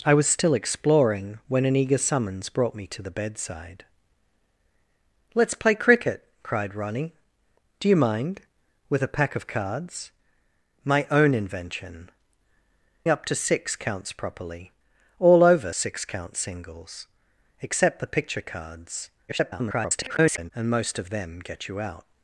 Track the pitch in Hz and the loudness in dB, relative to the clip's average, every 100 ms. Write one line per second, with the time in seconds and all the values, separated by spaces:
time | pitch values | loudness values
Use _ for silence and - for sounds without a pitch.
0 | 156 147 143 - 175 123 - - 147 156 | 6 4 4 2 2 2 -2 -2 4 4
1 | 120 101 98 110 _ 131 131 135 135 135 | 4 0 -6 -14 _ 0 2 2 2 2
2 | - 139 104 95 - - 120 107 95 - | 2 0 -2 -6 -6 -2 -2 -4 -12 -12
3 | 95 87 107 107 - 82 85 90 - _ | -10 -8 -8 -8 -10 -12 -14 -20 -20 _
4 | _ _ _ _ _ _ _ _ _ _ | _ _ _ _ _ _ _ _ _ _
5 | _ _ _ 226 233 - 226 214 - 233 | _ _ _ 0 0 2 2 4 6 6
6 | - 101 _ _ - 110 101 101 104 113 | 4 -6 _ _ -6 -4 -4 -6 -6 -6
7 | 160 _ _ _ _ _ _ _ 202 185 | -8 _ _ _ _ _ _ _ 4 4
8 | 120 107 147 196 _ _ _ _ _ 143 | 4 2 -4 -8 _ _ _ _ _ -2
9 | 131 - 143 - - 117 98 120 175 - | -2 -2 -2 -2 -6 -6 -4 -6 -8 -14
10 | - _ _ _ _ _ _ _ 139 143 | -16 _ _ _ _ _ _ _ 0 0
11 | 143 147 151 120 98 95 87 - 92 85 | 2 4 4 4 -2 -8 -10 -12 -12 -18
12 | 87 _ _ _ _ _ _ _ _ _ | -20 _ _ _ _ _ _ _ _ _
13 | 165 147 - 143 - 165 - - - 95 | 0 0 0 -4 0 0 0 -6 -4 -6
14 | - - 98 - 87 85 92 _ _ _ | -8 -8 -8 -8 -12 -12 -16 _ _ _
15 | _ _ 175 175 175 175 95 - - - | _ _ 8 10 10 6 2 -4 -4 -6
16 | - 98 87 - - 87 80 82 80 - | -8 -8 -8 -8 -8 -8 -12 -16 -16 -18
17 | - _ _ _ _ _ - - 180 - | -18 _ _ _ _ _ -6 2 2 2
18 | - - - - - 90 80 82 85 - | -4 -4 -4 -8 -8 -12 -12 -16 -14 -14
19 | - _ - - 156 90 110 117 107 - | -14 _ -8 -4 -4 -4 -4 -2 -2 -4
20 | - - 160 - 85 120 113 117 110 - | -4 2 2 0 -8 -4 -2 0 -2 -6
21 | 90 107 85 85 - 82 - 98 107 82 | -6 -8 -8 -12 -12 -12 -10 -8 -8 -10
22 | _ _ | _ _